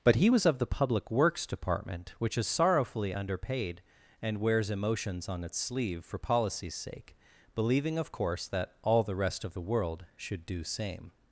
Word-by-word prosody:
But 120 Hz, -2 st, +9 dB
he 195 Hz, -, +7 dB
was 235 Hz, -4 st, +7 dB
of 155 Hz, -7 st, +5 dB
the 125 Hz, -, +1 dB
Public 120 Hz, -9 st, 0 dB
Works -, -, +4 dB
Department, 90 Hz, +1 st, -4 dB
which 115 Hz, 0 st, -1 dB
is 115 Hz, -, +1 dB
sorrowfully 135 Hz, -, +3 dB
underpaid 95 Hz, 0 st, -4 dB, 0.4 s
and 110 Hz, -2 st, -2 dB
wears 110 Hz, -1 st, +3 dB
emotions 100 Hz, -3 st, -2 dB
on 90 Hz, -2 st, -5 dB
its 85 Hz, 0 st, -4 dB
sleeve 115 Hz, -10 st, -2 dB
for -, -, -7 dB
policy's 115 Hz, -6 st, 0 dB
sake, -, -, -10 dB, 0.4 s
believing 135 Hz, +8 st, +2 dB
of 160 Hz, -, -3 dB
course -, -, -2 dB
that -, -, -3 dB
all 115 Hz, +1 st, +5 dB
the 100 Hz, -3 st, -4 dB
rest 95 Hz, -2 st, -1 dB
of -, -, -7 dB
the -, -, -7 dB
world 95 Hz, -4 st, -1 dB
should 95 Hz, -6 st, -7 dB
do 90 Hz, -3 st, -5 dB
same. 100 Hz, +3 st, -5 dB
110 Hz, 180 wpm, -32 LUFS, 95-120 Hz, 0.4 s, But